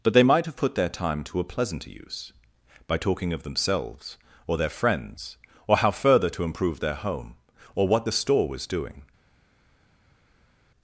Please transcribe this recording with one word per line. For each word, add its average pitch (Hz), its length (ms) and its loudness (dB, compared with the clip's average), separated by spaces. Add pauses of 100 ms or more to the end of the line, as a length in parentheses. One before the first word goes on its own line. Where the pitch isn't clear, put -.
But 110 100 2
they 123 100 10
might 135 240 4
have - 120 -10
put 135 180 -2
their 90 140 0
time 78 360 -4
to - 160 -4
a 87 40 -4
pleasanter 98 460 -6
use: - 400 -14 (560)
by 82 100 0
talking 90 360 0
of 76 100 -6
themselves, 71 720 -4 (300)
or 85 100 0
their 78 120 0
friends, 65 680 -4 (300)
or 104 80 6
how 104 160 2
further 117 380 4
to 87 160 -4
improve 82 340 -2
their 76 160 -4
home, 67 400 -8 (400)
or 98 140 2
what 113 180 4
the 220 80 -2
store 123 340 2
was 67 200 -8
doing. 71 400 -6 (1800)